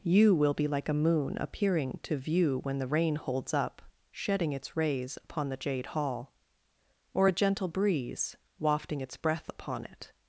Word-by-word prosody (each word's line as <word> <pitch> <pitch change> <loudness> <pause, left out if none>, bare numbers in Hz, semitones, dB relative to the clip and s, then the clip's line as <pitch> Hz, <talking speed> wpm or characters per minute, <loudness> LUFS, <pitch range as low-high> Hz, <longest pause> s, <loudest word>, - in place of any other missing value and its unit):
You 200 +4 +7
will 150 -4 +4
be 150 - +1
like 145 0 -2
a 150 - +2
moon 155 -1 +2
appearing 170 - 0
to 155 - -1
view 155 -1 +2
when 135 0 -2
the 130 - -2
rain 155 +2 +2
holds 130 -3 -3
up, - - -1 0.3
shedding 190 -6 0
its 135 -1 -7
rays 140 -5 -1
upon 150 -4 -4
the 135 - -4
Jade 130 -1 -4
Hall; 135 -4 -3 0.8
or 195 0 +5
a 190 - +7
gentle 195 +1 +2
breeze 175 -7 0 0.2
(wafting 150 -1 0
its 130 - -8
breath 160 0 -1
upon - - -6
it). - - -15
150 Hz, 175 wpm, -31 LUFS, 135-170 Hz, 0.8 s, You